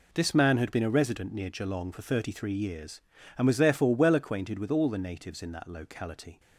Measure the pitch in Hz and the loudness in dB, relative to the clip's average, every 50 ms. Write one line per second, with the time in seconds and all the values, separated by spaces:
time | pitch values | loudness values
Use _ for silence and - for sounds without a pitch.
0 | _ _ _ - 165 - - 151 139 135 131 120 120 113 - 120 113 113 113 147 | _ _ _ -2 -2 4 4 4 6 6 4 2 2 2 2 0 2 4 2 2
1 | 147 120 113 - 92 95 107 107 95 92 - - 104 95 95 90 87 92 - - | 2 2 -2 -6 -6 -8 -6 -6 -8 -8 -6 -6 -6 -4 -4 -4 -6 -8 -10 -10
2 | - - 135 117 107 - 101 - - 104 98 98 104 98 85 78 78 78 - - | -6 -2 -2 -2 -2 -4 -8 -6 -6 -4 -2 -2 -4 -4 -6 -8 -12 -14 -16 -18
3 | _ _ _ - - - - - 123 131 123 120 156 156 143 - 143 123 120 120 | _ _ _ -20 -20 -16 -4 2 2 2 4 6 4 4 6 4 4 2 4 6
4 | 156 165 165 143 - - 110 98 95 95 107 98 104 101 147 156 160 135 107 98 | 6 6 6 4 2 -2 -4 -4 -4 -6 -6 -6 -2 -2 0 0 2 0 0 -2
5 | 92 90 87 85 - 90 80 - 90 85 85 82 - - 87 80 80 _ - - | -4 -6 -8 -8 -10 -12 -12 -10 -10 -10 -10 -10 -12 -12 -12 -12 -12 _ -10 -10
6 | 95 85 80 - - 85 80 _ _ _ _ | -10 -10 -10 -12 -16 -18 -20 _ _ _ _